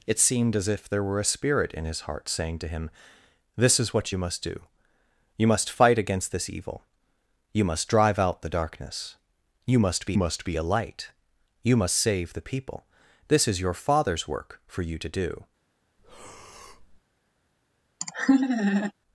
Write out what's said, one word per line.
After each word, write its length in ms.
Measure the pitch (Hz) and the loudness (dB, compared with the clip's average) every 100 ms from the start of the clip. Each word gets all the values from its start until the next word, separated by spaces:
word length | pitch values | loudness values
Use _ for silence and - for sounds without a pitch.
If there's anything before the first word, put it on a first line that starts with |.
| - | -2
It 120 | 110 | 2
seemed 360 | - 123 117 | 2 4 2
as 120 | 107 95 | 2 0
if 220 | 101 - | -4 -2
there 140 | 101 | -2
were 160 | 98 101 | 0 0
a 60 | |
spirit 480 | 101 - 143 139 87 | -2 -2 -2 0 -2
in 120 | - | -4
his 160 | 80 80 | -6 -6
heart 260 | - 76 - | -8 -10 -6
saying 320 | - 82 82 | -6 -4 -6
to 80 | 82 | -8
him, 220 | 82 80 _ - - _ _ _ | -8 -8 _ -20 -20 _ _ _
'This 240 | - 123 - | 0 2 2
is 140 | 113 | 0
what 200 | 110 - | -2 -2
you 80 | 95 | -4
must 240 | 87 - | -4 -6
do, 200 | - - - _ _ _ _ _ _ - | -8 -10 -16 _ _ _ _ _ _ 0
you 100 | 110 | 2
must 240 | 110 - | 2 0
fight 280 | - 120 117 | 4 6 6
against 320 | 98 95 - | 0 -2 -2
this 180 | 90 - | -6 -6
evil, 360 | 87 - - _ _ _ _ _ _ _ | -10 -10 -14 _ _ _ _ _ _ _
you 120 | 107 | 0
must 240 | 95 80 - | 0 0 2
drive 300 | 110 107 101 | 4 4 4
out 240 | 92 - | 0 0
the 60 | 80 | -4
darkness, 680 | 87 80 - 65 - - - _ _ _ _ | -4 -4 -8 -12 -12 -14 -18 _ _ _ _
you 140 | - 123 | 2 4
must 260 | 98 - | 4 0
be 120 | - 98 | 0 0
must 280 | 85 - | 0 -2
be 120 | - | -4
a 80 | 80 | -4
light, 480 | 82 107 101 - - _ _ _ _ _ | 0 -2 -2 -12 -20 _ _ _ _ _
you 120 | 113 | 2
must 220 | 123 90 - | 4 4 0
save 360 | 113 98 85 | 0 0 -4
the 80 | 104 | -10
people, 440 | - 131 - - _ _ _ _ - | -8 -8 -8 -14 _ _ _ _ 0
this 180 | 151 - | 2 2
is 140 | 92 | 0
your 120 | 92 | -2
Father's 540 | 85 - 147 139 82 - | -2 0 2 2 -2 -4
work 340 | 71 - - _ | -8 -8 -20 _
for 160 | - | -8
you 160 | 82 80 | -6 -6
to 100 | 78 | -6
do." 380 | 95 85 - - _ _ _ _ _ - - - - - - - - - - _ _ _ _ _ _ _ _ _ _ - - - 269 262 233 202 196 202 _ _ | -4 -4 -6 -14 _ _ _ _ _ -20 -20 -20 -20 -20 -20 -20 -20 -20 -20 _ _ _ _ _ _ _ _ _ _ -12 -2 4 4 4 2 2 2 0 _ _